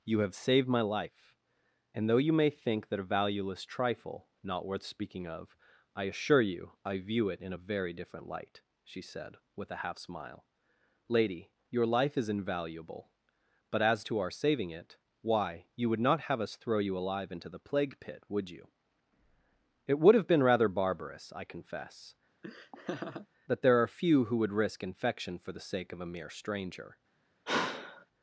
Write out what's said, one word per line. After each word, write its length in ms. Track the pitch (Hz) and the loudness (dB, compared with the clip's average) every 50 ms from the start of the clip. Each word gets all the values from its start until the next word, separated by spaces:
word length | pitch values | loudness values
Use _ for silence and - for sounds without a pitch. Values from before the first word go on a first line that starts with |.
| _ | _
"You 160 | 110 110 107 | 2 2 2
have 140 | 104 95 - | 2 0 -2
saved 340 | - - - 127 135 131 | -4 0 4 4 4 4
my 140 | 127 123 117 | 4 2 2
life; 540 | 113 101 104 104 87 78 _ _ _ _ _ _ _ _ _ _ _ _ _ _ _ _ - | 2 0 0 -2 -4 -6 _ _ _ _ _ _ _ _ _ _ _ _ _ _ _ _ -6
and 160 | 113 107 110 | -2 2 4
though 80 | 113 | 4
you 160 | 123 143 160 160 | 4 4 4 4
may 160 | 156 151 151 | 4 4 2
think 400 | 147 _ _ 120 110 110 - _ | 0 _ _ -2 -2 -2 -2 _
that 100 | 107 98 | -4 -4
a 40 | 95 | -2
valueless 600 | 92 104 98 101 104 104 101 95 95 92 - - | 0 0 0 2 0 -2 -2 -4 -6 -6 -8 -12
trifle, 600 | - - - 123 123 117 - _ 82 - - _ _ _ _ | -12 -6 -2 -2 -2 -2 -4 _ -14 -14 -14 _ _ _ _
not 240 | - 95 92 87 82 | -8 -6 -6 -6 -4
worth 180 | 95 95 101 - | -4 -6 -6 -6
speaking 440 | - - - 107 - - 92 87 | -12 -10 -10 -10 -8 -8 -10 -8
of, 280 | 85 80 80 95 - _ _ _ _ _ _ _ _ _ | -8 -10 -10 -12 -16 _ _ _ _ _ _ _ _ _
I 80 | 104 98 | -6 -6
assure 360 | 98 92 - - - 151 135 | -6 -6 -8 2 4 6 6
you 320 | 113 98 87 - - - - _ _ | 6 4 -2 -6 -10 -14 -18 _ _
I 140 | 98 98 | -6 -4
view 320 | 95 92 101 110 117 110 95 | -4 -4 -2 0 0 0 0
it 120 | 87 - | -2 -4
in 120 | 90 92 | -8 -10
a 60 | 92 | -10
very 360 | 85 87 92 107 98 92 87 85 | -10 -6 -6 -4 -4 -4 -4 -6
different 340 | 85 87 _ - 80 - | -10 -12 _ -14 -14 -12
light," 340 | 82 85 - - _ _ - _ _ _ _ _ | -10 -10 -10 -12 _ _ -20 _ _ _ _ _
she 180 | - - 92 | -14 -14 -14
said, 340 | 92 - - - - 107 - - _ _ _ | -14 -12 -12 -12 -12 -12 -16 -20 _ _ _
with 160 | - 98 - | -14 -10 -10
a 60 | 87 | -8
half 200 | 85 - 90 82 | -8 -8 -8 -8
smile. 480 | - - - 87 80 71 62 65 - _ _ _ _ _ _ _ _ _ _ _ _ _ | -10 -12 -12 -12 -12 -12 -12 -16 -18 _ _ _ _ _ _ _ _ _ _ _ _ _
"Lady, 440 | - 117 117 113 101 92 82 90 _ _ _ _ _ | 0 2 2 4 2 0 -8 -12 _ _ _ _ _
your 160 | - 120 117 | 0 0 2
life 320 | 113 117 120 135 147 - | 4 4 2 2 2 0
is 120 | 139 117 104 | -2 -2 0
invaluable; 800 | 104 101 92 98 92 87 85 82 80 82 80 80 - - - _ _ _ _ _ _ _ _ _ _ _ _ _ | -2 -2 -2 -2 -4 -4 -4 -6 -8 -12 -12 -12 -14 -14 -16 _ _ _ _ _ _ _ _ _ _ _ _ _
but 100 | - 107 | 0 4
as 220 | 107 110 113 107 - | 4 4 4 2 -2
to 140 | - 117 104 | -2 -2 -2
our 120 | 92 87 | -2 -2
saving 400 | - - - 147 151 123 98 85 | -4 0 0 2 2 2 -2 -6
it, 260 | 80 82 90 _ - _ _ _ _ _ | -8 -12 -14 _ -20 _ _ _ _ _
why, 440 | - 110 113 107 98 87 82 85 - _ _ | 0 2 2 2 2 -2 -6 -10 -16 _ _
you 140 | - 120 117 | -2 0 0
would 100 | 113 107 | 2 4
not 220 | 117 131 156 156 | 4 2 2 2
have 180 | - - 139 117 | 0 -2 -2 -2
us 160 | 104 - - | -2 -6 -6
throw 240 | - - 120 110 104 | -10 -2 0 0 2
you 180 | 101 98 95 | 2 0 -2
alive 340 | 92 92 95 95 98 95 87 | -2 -2 -2 -2 -4 -4 -6
into 180 | 92 87 - 87 | -10 -10 -10 -12
the 100 | 87 - | -14 -14
plague 400 | _ - - 143 143 139 - _ | _ -2 0 0 0 0 -6 _
pit, 240 | - - 71 - - _ | -14 -14 -14 -14 -10 _
would 200 | 98 104 98 90 | -4 -4 -4 -4
you?" 200 | 85 - - _ _ _ _ _ _ _ _ _ _ _ _ _ _ _ _ _ _ _ _ _ _ _ _ | -12 -18 -20 _ _ _ _ _ _ _ _ _ _ _ _ _ _ _ _ _ _ _ _ _ _ _ _
"It 120 | - 143 151 | 0 0 8
would 160 | 156 175 226 | 10 10 10
have 120 | 226 160 | 10 6
been 160 | - 175 151 127 | 6 4 6 8
rather 260 | 123 123 110 117 104 | 6 8 6 6 4
barbarous, 640 | 90 101 95 92 92 80 76 69 69 73 - - - | 4 2 2 2 0 -2 -6 -12 -12 -14 -16 -16 -14
I 80 | 85 92 | -14 -12
confess, 720 | - - 85 80 _ - 76 73 73 - - - - _ _ _ _ _ _ - 220 - - - _ - - - - 175 - - 165 - - - _ _ _ _ | -12 -12 -16 -12 _ -12 -12 -12 -14 -18 -20 -20 -20 _ _ _ _ _ _ -18 -18 -18 -18 -20 _ -20 -14 -10 -10 -8 -8 -10 -12 -12 -14 -16 _ _ _ _
that 140 | - 123 - | -4 -4 2
there 200 | - 131 123 120 | 4 6 6 6
are 60 | 117 | 4
few 380 | 110 - - - 175 156 135 120 | 2 -2 -2 2 4 4 4 4
who 120 | 104 120 | 2 0
would 140 | 113 110 101 | 0 0 0
risk 300 | 101 104 107 95 - - | 2 0 0 0 -2 -6
infection 560 | 104 92 87 _ - 123 110 - - 98 90 | -10 -10 -8 _ -2 -2 -2 -2 -8 -8 -8
for 140 | 87 _ - | -8 _ -12
the 80 | 87 92 | -12 -12
sake 320 | - - - 92 90 - | -8 -6 -6 -6 -6 -8
of 80 | 90 87 | -10 -10
a 60 | 90 | -8
mere 240 | 85 87 87 78 76 | -8 -8 -10 -10 -12
stranger. 680 | - - - 107 104 101 95 90 - - 55 - - _ _ _ _ _ _ _ _ _ _ - - - - - - - - - - - - _ _ _ | -14 -10 -6 -6 -6 -4 -6 -8 -10 -12 -16 -18 -20 _ _ _ _ _ _ _ _ _ _ -4 -2 -2 -2 -4 -6 -10 -14 -16 -20 -20 -20 _ _ _